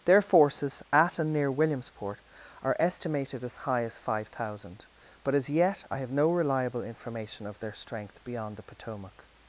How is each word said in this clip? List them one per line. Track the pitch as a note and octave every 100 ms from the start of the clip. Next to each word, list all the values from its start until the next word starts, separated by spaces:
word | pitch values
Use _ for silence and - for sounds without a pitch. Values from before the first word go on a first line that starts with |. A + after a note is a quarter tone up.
Their | - G3
forces | G3 F3 D3 - C#3+ - -
at | D3 E3+ -
and | D#3
near | D3+ C#3+
Williamsport | C3+ D#3+ C3+ - - G2+ G#2 - - - -
are | C3 -
estimated | F3+ - E3+ D3 C3+ B2
as | B2 - D3
high | B2
as | A#2 -
five | - G#2+ G#2+
thousand, | - A2 G#2 G2 G2 - - - -
but | -
as | C#3 C3
yet | D3+ F3+ G3 -
I | C3
have | B2
no | C3+ D#3
reliable | F3 D3+ C3+ B2+ A#2+
information | G#2 A2+ - A2+ A2 -
of | G#2 G2+
their | A2
strength | - - A2+ G#2 -
beyond | B2 A#2+ G#2+
the | G#2
Potomac. | - - - G#2+ F#2+ - - -